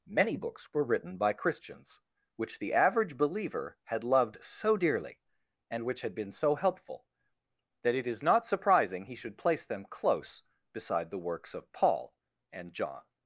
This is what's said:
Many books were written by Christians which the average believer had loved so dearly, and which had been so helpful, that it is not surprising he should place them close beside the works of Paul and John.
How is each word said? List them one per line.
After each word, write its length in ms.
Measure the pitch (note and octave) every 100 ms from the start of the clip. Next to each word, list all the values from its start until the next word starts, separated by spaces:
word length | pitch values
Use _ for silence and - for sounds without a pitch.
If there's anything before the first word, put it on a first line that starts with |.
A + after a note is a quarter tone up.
Many 320 | - A2+ A3 C3
books 360 | C#2+ - -
were 100 | D3+
written 340 | B2 A2 F2 F#2
by 160 | G#2
Christians 680 | G#2 G#2 - - - - - _ _ _ -
which 160 | - -
the 160 | G2+
average 440 | A#2+ E3+ A3+ G3 B2+
believer 600 | D3 G3 F#3+ E2 C2+ -
had 200 | - A2+
loved 400 | A#2 C3 A#2 G#2
so 320 | - - G#3+
dearly, 460 | G#3 E3+ A2 D2+ - _ _ _ _ _
and 140 | A#2
which 160 | A#2 B2
had 160 | A#2 G2
been 160 | G2+
so 240 | - D3 D3
helpful, 500 | F#3+ F#3 - - _ _ _ _ _ _ _ _
that 120 | A#2+ B2+
it 120 | B2
is 160 | G#2+
not 220 | D3+ A3 -
surprising 600 | F#3+ G3+ F3+ G2+ F2+
he 100 | G2+
should 240 | B2 A2+ G2+
place 260 | F3 D3+
them 200 | - G2+
close 580 | G2+ - F3+ F#2+ - - _ _ _
beside 380 | A2+ - E2+ E2
the 80 | F#2+
works 380 | F2 E2+ -
of 180 | E2 _
Paul 420 | - F3 D#2 B1 _ _ _ _
and 200 | - F2
John. 340 | D#2+ E2 C2+ _ _